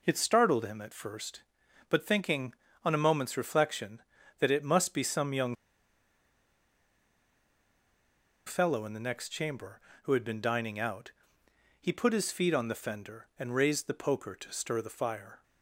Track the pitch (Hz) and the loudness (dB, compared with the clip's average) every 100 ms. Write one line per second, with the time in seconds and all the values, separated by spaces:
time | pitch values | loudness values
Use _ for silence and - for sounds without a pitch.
0 | - - - 226 233 123 104 107 107 - | 0 0 4 6 6 4 0 -8 -12 -10
1 | 107 107 - - _ _ _ - _ 160 | -10 -10 -12 -14 _ _ _ -20 _ 0
2 | - 208 185 147 131 - _ _ 170 151 | 2 0 0 -2 -4 -12 _ _ 0 4
3 | 156 156 131 - 117 156 151 - 101 113 | 4 4 0 -4 0 2 2 0 -10 -14
4 | _ _ - _ 131 143 143 175 - - | _ _ -20 _ 2 2 4 4 4 -2
5 | 127 - 143 135 123 123 _ _ _ _ | -2 -2 -2 0 -2 -4 _ _ _ _
6 | _ _ _ _ _ _ _ _ _ _ | _ _ _ _ _ _ _ _ _ _
7 | _ _ _ _ _ _ _ _ _ _ | _ _ _ _ _ _ _ _ _ _
8 | _ _ _ _ - - 175 123 107 110 | _ _ _ _ -6 0 2 2 -2 -6
9 | 120 120 - - 156 131 98 101 - - | -6 -6 -10 -6 -6 -6 -14 -18 -20 -12
10 | - 131 110 110 117 117 113 104 117 101 | 0 0 0 -2 0 0 -2 -4 -4 -4
11 | - _ _ _ _ _ _ _ - 175 | -14 _ _ _ _ _ _ _ -4 2
12 | 240 226 - - 180 151 113 107 - 107 | 2 2 -2 0 2 2 0 -4 -6 -8
13 | 101 113 - - 123 123 143 147 - 143 | -10 -16 -18 -10 -2 2 2 2 -4 -4
14 | - 135 - 92 - - - 113 107 - | -2 -2 -4 -14 -10 -8 -4 -4 -4 -4
15 | 120 107 104 - _ _ | -4 -4 -12 -20 _ _